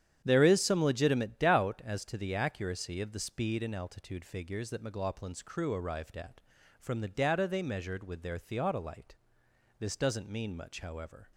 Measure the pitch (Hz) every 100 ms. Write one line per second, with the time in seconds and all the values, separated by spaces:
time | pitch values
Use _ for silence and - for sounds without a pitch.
0 | _ _ 135 127 156 190 - 185 151 123
1 | 147 131 110 117 156 160 98 - 117 104
2 | - 107 95 95 139 - 95 90 - 90
3 | 104 104 - - 110 110 113 101 90 -
4 | - 92 - 98 85 101 117 117 113 101
5 | 95 - 95 87 - - 165 95 87 80
6 | 80 82 85 - _ _ - _ - 117
7 | 104 92 139 165 190 190 165 98 90 95
8 | 92 85 87 85 - 110 170 135 80 -
9 | - - _ _ _ _ _ _ 107 -
10 | 139 113 101 110 110 85 - - 87 80
11 | 80 - 110